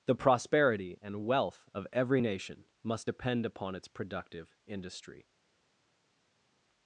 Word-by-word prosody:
The 130 - +5
prosperity 120 - +4
and 105 +1 -8
wealth 135 +3 +1
of 100 -1 -6
every 130 +1 +3
nation 100 -6 -3 0.2
must 115 0 -4
depend 120 -3 -1
upon 95 -4 -6
its 90 - -12
productive 85 -1 -10
industry. 95 -3 -11
110 Hz, 115 wpm, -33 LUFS, 95-125 Hz, 0.2 s, The